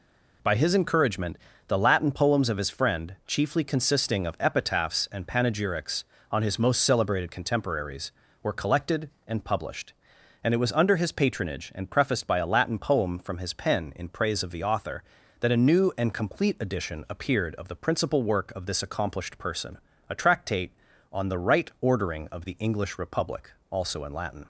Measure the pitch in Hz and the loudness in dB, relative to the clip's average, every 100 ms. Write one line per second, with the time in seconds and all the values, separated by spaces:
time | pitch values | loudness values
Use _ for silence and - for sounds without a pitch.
0 | _ _ _ _ 104 107 170 196 165 165 | _ _ _ _ 0 4 4 4 4 4
1 | 135 98 87 85 - _ - 98 113 151 | 2 2 -4 -6 -16 _ -2 2 4 4
2 | 151 - 147 143 120 101 98 - 127 82 | 2 4 4 6 4 0 -2 0 0 0
3 | 82 95 - - 147 170 143 131 - 139 | -6 -12 -6 -2 0 0 0 0 2 0
4 | - 101 85 - - - - 87 82 - | 0 0 -2 0 0 0 0 -2 -2 -4
5 | - 101 90 123 123 104 101 82 - - | -4 -8 -2 0 0 0 -4 -4 -6 -10
6 | - _ _ 107 110 - 117 120 - 120 | -10 _ _ 0 0 2 2 4 4 4
7 | 101 95 87 - 87 117 98 78 73 69 | 2 0 -4 -8 -4 -4 -2 -4 -6 -8
8 | - _ _ _ 110 - 98 139 - 160 | -12 _ _ _ -6 -4 0 0 2 -4
9 | 156 _ - 110 - 95 80 - - _ | -4 _ -6 -6 -2 -2 -2 -10 -14 _
10 | _ _ _ _ 117 117 120 151 190 180 | _ _ _ _ 0 2 2 2 4 2
11 | 170 - 139 - 87 69 - - 95 143 | 0 2 0 0 -6 -6 -10 -10 0 2
12 | 143 123 - 90 85 113 - 110 - 139 | 2 0 0 0 2 2 2 -2 2 2
13 | 92 87 - 90 90 - 160 113 76 - | 2 -2 -6 -6 -6 -4 0 0 -2 -10
14 | 85 - 110 104 90 82 98 107 - 65 | -12 -2 0 0 -4 -4 -2 -2 -2 -10
15 | _ _ _ _ 120 120 127 175 190 - | _ _ _ _ 2 4 6 6 4 2
16 | 117 - 107 - 202 - 95 92 - 78 | -2 0 -6 0 0 0 -4 -4 -6 -8
17 | - 90 - 117 82 - 87 - - 165 | -8 -8 0 0 0 -6 -12 -6 -2 0
18 | 156 147 110 101 - 98 92 95 95 - | 0 0 2 0 -2 -8 -4 -4 -4 -4
19 | 104 92 - - 90 76 - - _ _ | -2 -4 -8 -8 -6 -6 -10 -14 _ _
20 | _ - 170 175 - 98 90 _ _ _ | _ 0 2 2 0 -4 -4 _ _ _
21 | _ 98 98 90 92 160 147 _ 127 127 | _ -4 -2 0 4 2 2 _ 0 2
22 | 92 78 78 87 87 - 110 104 98 - | 0 -4 -8 -10 -10 -2 -2 0 -2 -4
23 | 87 - 90 - - _ _ 95 90 82 | -4 -4 -4 -6 -12 _ _ -4 -2 -4
24 | 71 73 85 71 | -6 -8 -8 -10